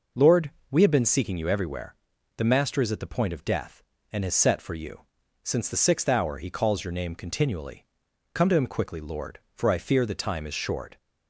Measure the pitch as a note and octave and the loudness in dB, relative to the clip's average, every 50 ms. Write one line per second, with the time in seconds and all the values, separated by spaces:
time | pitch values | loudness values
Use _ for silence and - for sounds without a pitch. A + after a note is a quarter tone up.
0 | _ _ _ B2 C3+ D#3 F3 F3 D#3+ C#3+ _ _ _ _ C3 D3+ G3+ F3+ D3 C3+ | _ _ _ 6 8 8 8 6 4 -2 _ _ _ _ 4 4 6 6 6 4
1 | A#2+ - - C#3+ A#2+ - F#2+ E2+ D#2+ E2 G2+ G2+ F#2+ D#2+ C#2 B1 A1 - _ _ | 2 2 0 0 0 0 -2 -2 0 0 0 0 0 -4 -4 -8 -10 -12 _ _
2 | _ _ _ _ _ _ _ - A2+ A2+ B2+ C3+ C#3+ - - D3 B2 G#2 G#2+ F2+ | _ _ _ _ _ _ _ 0 2 2 4 2 0 0 0 -2 0 0 -2 -6
3 | G2+ - - - A2+ F#2 E2+ D#2 _ - G2+ D2+ B1 - - _ _ _ _ _ | -6 -6 -2 -2 -2 -2 -2 -4 _ -2 -2 -2 -2 -10 -20 _ _ _ _ _
4 | _ _ - G#2 G2 F2+ - - - C3 G2 - - - F2 E2 D#2 C2+ G1+ - | _ _ -6 -4 -4 -2 -2 2 2 2 0 0 -4 -10 -8 -8 -8 -10 -12 -16
5 | _ _ _ _ _ _ _ _ _ - - B2 - - - - - - E3+ - | _ _ _ _ _ _ _ _ _ -4 -4 -4 -4 -2 -2 0 2 2 0 0
6 | - - C3 A2+ F2+ D2+ C#2+ C#2 D#2 F2+ - - A2+ A2 G#2 F2+ - F2+ F2 F2+ | 0 0 0 2 0 -2 -4 -8 -10 -10 -4 -2 0 0 0 0 -4 -6 -4 -4
7 | F2+ E2+ E2+ - - F2 - - D3+ C#3+ G2 D#2+ C#2+ C#2 A#1 - _ _ _ _ | -4 -6 -6 -8 -10 -10 -2 -2 -2 -2 -2 -6 -8 -12 -14 -16 _ _ _ _
8 | _ _ _ _ _ _ _ - E3+ F#3+ F3+ D#3+ C3 - - - G#2 - - D#2+ | _ _ _ _ _ _ _ 0 2 4 4 2 2 0 -2 -4 -4 -4 -6 -10
9 | D#2 D2 D#2+ D2+ C#2+ B1+ - - _ _ _ - - A2+ F#2 E2+ - - C#3 C3 | -8 -6 -6 -6 -6 -8 -12 -16 _ _ _ 0 2 2 2 2 0 0 2 2
10 | B2 G#2+ G2 - - G#2+ F2+ D#2+ D2+ D2+ C#2+ - - - F2 C2+ - - - _ | 2 0 -4 -6 -4 -4 -4 -4 -6 -6 -8 -6 -4 -4 -4 -6 -6 -12 -18 _
11 | _ _ _ _ _ | _ _ _ _ _